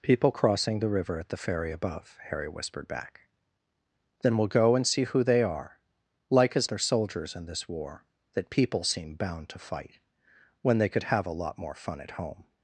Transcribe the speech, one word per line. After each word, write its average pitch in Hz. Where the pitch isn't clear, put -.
"People 135
crossing 107
the 107
river 92
at 82
the 92
ferry 82
above," 90
Harry 76
whispered 78
back. -
"Then 117
we'll 107
go 117
and 127
see -
who 127
they 120
are. 78
Like 127
as 127
they're 104
soldiers 98
in 87
this 85
war 78
that 92
people 110
seem 82
bound 82
to -
fight, -
when 120
they 107
could 98
have 101
a 87
lot 82
more 78
fun 78
at -
home. 87